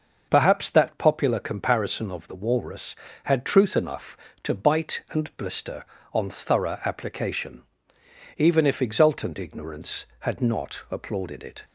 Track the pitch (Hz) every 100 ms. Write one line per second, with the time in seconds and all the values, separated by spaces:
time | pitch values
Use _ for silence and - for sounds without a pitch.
0 | _ _ _ 143 139 196 - 160 135 _
1 | 160 - 135 110 - 104 - 117 101 -
2 | 107 90 - 92 104 123 82 98 - -
3 | - - - 135 - 196 208 123 82 67
4 | - - - _ - 98 143 160 156 -
5 | _ 156 156 - 95 - - 76 - -
6 | _ 110 98 - - 120 87 90 104 -
7 | 113 - 104 90 - 64 _ _ _ _
8 | _ - - - 160 160 147 - 117 -
9 | 156 151 92 80 85 - 78 76 - -
10 | - _ - 101 120 98 69 - - 92
11 | - 101 87 73 67 - -